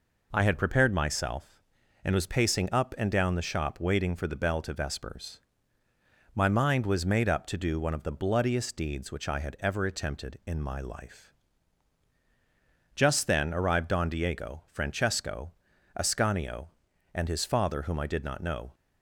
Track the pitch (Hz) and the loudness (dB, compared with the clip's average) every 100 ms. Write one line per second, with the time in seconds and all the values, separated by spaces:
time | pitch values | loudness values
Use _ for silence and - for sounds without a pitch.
0 | _ _ _ 101 101 82 98 131 131 92 | _ _ _ 2 4 4 2 4 4 4
1 | 76 - 65 64 - _ _ _ _ _ | 0 -2 -4 -6 -10 _ _ _ _ _
2 | - 95 - - 113 - 95 120 127 - | 0 0 2 2 2 2 0 0 -2 -2
3 | 104 98 92 87 - 92 76 - 85 98 | 0 2 2 0 -2 -2 -4 -2 0 2
4 | 90 85 87 71 85 82 80 76 71 - | 0 -2 -4 -2 0 0 -4 -6 -6 -6
5 | - - - - _ _ _ _ _ _ | -10 -14 -16 -18 _ _ _ _ _ _
6 | _ _ _ - 98 107 143 135 101 95 | _ _ _ 2 4 4 4 2 2 2
7 | 87 107 110 76 - 87 87 80 80 78 | 4 4 4 0 -2 -2 0 0 0 -2
8 | 80 71 95 113 123 123 - - 78 71 | -4 -2 0 2 2 0 -4 -6 -4 -4
9 | 67 76 - 71 73 - 98 101 95 - | -6 -8 -4 -4 -4 -4 -4 0 -2 -2
10 | 80 71 67 - - 80 69 67 64 - | -6 -6 -10 -10 -6 -4 -4 -6 -8 -10
11 | 62 - - _ _ _ _ _ _ _ | -16 -20 -20 _ _ _ _ _ _ _
12 | _ _ _ _ _ _ _ _ _ - | _ _ _ _ _ _ _ _ _ 4
13 | 143 147 - 80 76 82 92 85 82 90 | 4 4 2 2 2 2 4 2 2 0
14 | 85 80 85 80 57 73 _ - 73 - | 2 0 -2 -2 -8 -12 _ -4 -4 0
15 | 117 - - 53 80 _ _ _ _ - | 0 0 -6 -8 -10 _ _ _ _ -2
16 | - - 110 98 67 58 78 _ _ _ | -2 2 2 2 -2 -8 -12 _ _ _
17 | _ - 85 80 - 123 92 71 80 78 | _ -4 -2 -2 0 0 2 -2 -2 -2
18 | 73 82 69 - 85 65 62 _ _ _ | 0 -2 -4 -6 -4 -6 -8 _ _ _